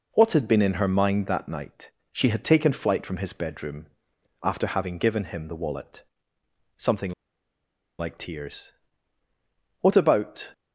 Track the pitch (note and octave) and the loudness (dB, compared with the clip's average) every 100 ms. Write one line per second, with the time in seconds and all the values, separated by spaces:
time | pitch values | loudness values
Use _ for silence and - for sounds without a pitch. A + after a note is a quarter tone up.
0 | _ - A3 D#3 A2+ G#2+ G2+ F2 G2 F#2+ | _ 4 6 4 4 2 2 0 2 2
1 | G2+ G2+ G2 F#2 - D#2 C#2+ _ - _ | 2 2 -2 -4 -4 -10 -10 _ -20 _
2 | _ - B2 G#2+ - D#3+ D3+ C3 G#2 F#2+ | _ -2 0 0 2 4 4 0 0 -2
3 | - F2+ F#2 - D#2+ D2+ D2+ D2 D2+ _ | -2 -6 -6 -6 -8 -6 -10 -10 -16 _
4 | _ _ _ _ F#2 F#2 G#2 G2 F2+ F2 | _ _ _ _ -4 -2 -2 -2 -4 0
5 | A2+ G#2+ F#2+ F2 D#2 E2 D#2+ C2+ - - | 0 0 -4 -8 -8 -6 -6 -6 -10 -20
6 | _ _ _ _ _ _ _ _ - G#2+ | _ _ _ _ _ _ _ _ -2 -2
7 | F#2+ F2+ _ _ _ _ _ _ _ - | -4 -10 _ _ _ _ _ _ _ -10
8 | E2+ - - D2+ C#2+ - - _ _ _ | -10 -8 -10 -8 -10 -12 -16 _ _ _
9 | _ _ _ _ _ _ _ _ F#3+ F#3 | _ _ _ _ _ _ _ _ 4 6
10 | D#3 A2 G#2 - - _ _ | 4 2 0 -10 -12 _ _